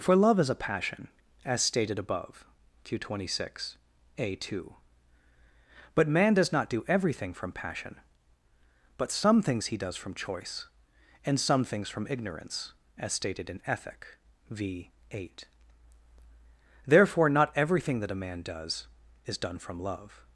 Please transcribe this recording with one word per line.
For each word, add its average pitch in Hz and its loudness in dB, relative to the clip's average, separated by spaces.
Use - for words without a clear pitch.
For 185 6
love 208 6
is 143 2
a 123 0
passion, - -6
as 123 0
stated 107 0
above 95 -6
(Q. - -6
Twenty 98 -4
six, - -10
A. 101 -2
Two). - -8
But 156 4
man 180 4
does 185 4
not 135 0
do 110 -2
everything 156 0
from 92 -6
passion: - -10
but 127 -2
some 214 6
things 117 0
he 110 -4
does 92 -6
from 92 -10
choice, - -8
and 139 0
some 135 2
things 104 -4
from 107 -6
ignorance, 107 -8
as - -6
stated 95 -4
in 90 -10
Ethic. - -8
v, 95 -6
eight. - -12
Therefore 165 8
not 147 4
everything 147 0
that 101 -4
a 95 -6
man 90 -8
does, 82 -8
is 110 -6
done 87 -4
from 87 -10
love. 95 -8